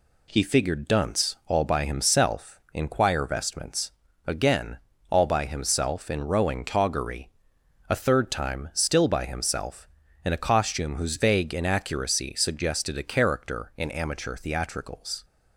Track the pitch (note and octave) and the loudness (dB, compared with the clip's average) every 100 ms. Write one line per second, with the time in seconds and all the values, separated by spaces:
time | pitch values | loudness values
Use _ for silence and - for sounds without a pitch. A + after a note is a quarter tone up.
0 | _ _ _ A2+ F#2+ C3+ F#2 D2+ D2 G#2+ | _ _ _ 2 4 4 4 -2 2 2
1 | B1+ A1 - - - E2 D2+ D2 C#2+ C#2 | 2 -2 -4 -6 0 0 2 0 0 0
2 | - - D#2+ G#1+ - - _ - D#2 - | 2 4 2 0 -10 -20 _ -6 -6 2
3 | G#2 E2+ C2+ C2+ - - - - - _ | 2 2 0 -2 -4 -8 -8 -8 -8 _
4 | _ _ - E2+ C3+ G2+ A1+ A#1+ _ _ | _ _ -6 0 2 0 -4 -12 _ _
5 | _ F#2 E2 D#2+ C#2+ C#2 C2+ - C2 F2 | _ 2 4 2 0 -4 -2 0 0 -4
6 | - D#2 C#2+ G2+ F2+ B1+ - G2+ G2 D2+ | -6 -6 0 2 2 0 -2 2 2 0
7 | A#1+ B1 - _ _ _ _ _ - - | -6 -8 -14 _ _ _ _ _ -4 0
8 | - C3 A#2 - C2+ C2+ C#2+ - - D#3+ | 4 2 2 -4 -4 -4 -6 -2 2 4
9 | D#3 D#2+ C2 B1+ - A#1 G#1+ - - _ | 4 2 -2 -4 -2 -4 -6 -12 -20 _
10 | _ _ F2+ E2+ - A2+ G#2 - D#2 C#2+ | _ _ -2 -2 4 2 2 -2 -4 -2
11 | E2 D#2 A2 G2+ D#2+ D#2+ F2+ F#2+ - D2 | -4 2 4 4 2 -2 0 0 -2 -4
12 | C2 - C2 - - D#2 E2 D2+ - C#2+ | -2 -2 -2 -2 -2 0 -2 -2 -4 -6
13 | - - A2+ C#2+ - B1 G#1+ - D#2+ - | -2 2 2 0 -6 -8 -8 -6 -6 -2
14 | D#2 C#2+ - B1 D#2 D#2+ E2 - - - | -4 -4 -8 -8 -4 -2 -2 -6 -10 -12
15 | - - _ _ _ | -10 -10 _ _ _